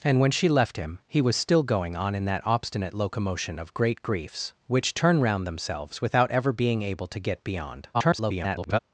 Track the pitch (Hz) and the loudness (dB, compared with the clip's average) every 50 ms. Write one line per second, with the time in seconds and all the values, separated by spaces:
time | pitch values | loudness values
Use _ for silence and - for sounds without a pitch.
0 | - 151 131 127 135 135 135 - - 175 151 135 117 - - - 80 78 87 - | 4 4 4 6 4 4 2 2 2 4 4 4 2 2 0 -8 -8 -8 -8 -12
1 | _ _ - 151 127 123 110 - - - 170 165 143 120 113 98 87 85 85 85 | _ _ 0 2 2 2 2 0 0 2 2 2 4 2 0 0 0 -2 -4 -2
2 | 95 101 101 98 98 98 98 - - 107 113 117 - - - 107 95 87 - 104 | -2 -2 -2 -2 0 -2 -2 -2 0 0 0 0 -2 -4 -4 -4 -4 -4 -2 -4
3 | 104 95 - 113 101 95 92 87 - - 85 80 82 - _ - 117 117 117 - | -4 -2 -2 -2 -2 -2 -2 -4 -6 -6 -8 -8 -10 -10 _ 0 0 0 0 -2
4 | - - 107 87 76 - - - - - _ _ _ - 120 131 - - - - | -4 -4 -2 -2 -4 -8 -10 -10 -12 -12 _ _ _ -2 0 0 0 -2 -2 2
5 | - 170 170 156 131 110 104 98 92 87 82 82 - - 87 73 73 73 - - | 2 4 4 4 4 2 2 0 -2 -4 -6 -6 -6 -8 -6 -8 -8 -12 -8 -4
6 | 120 117 - 123 123 - 117 127 123 139 120 117 120 120 117 110 101 101 95 - | -4 2 4 4 4 4 2 0 0 0 0 2 2 2 2 0 -2 -4 -4 -4
7 | 95 90 - 104 92 104 92 - _ 107 95 85 78 69 62 65 - - - 117 | -6 -8 -8 -6 -4 -4 -4 -4 _ -6 -6 -4 -6 -8 -10 -14 -16 -2 -2 2
8 | 120 165 170 - 110 107 95 90 87 98 92 87 - 76 101 110 _ _ | 2 2 2 2 0 -2 -2 -2 -2 -2 -2 -4 -2 -2 -2 -2 _ _